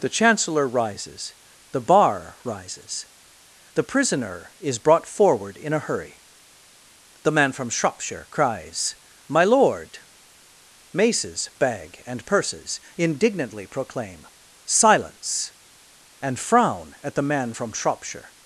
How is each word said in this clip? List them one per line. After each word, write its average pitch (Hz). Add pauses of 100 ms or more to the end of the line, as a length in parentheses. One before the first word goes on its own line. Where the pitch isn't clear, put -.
The 135
Chancellor 180
rises; 113 (380)
the 139
bar 123
rises; - (680)
the 156
prisoner 127 (100)
is 135
brought 156
forward 123
in 151
a 156
hurry; - (1000)
the 156
man 147
from 127
Shropshire -
cries, 98 (320)
"My 156
lord!" 180 (920)
Maces, 160 (100)
bag, 104
and 123
purses - (180)
indignantly 156
proclaim 101 (380)
silence - (720)
and 131
frown 113
at 143
the 151
man 139
from 113
Shropshire. - (120)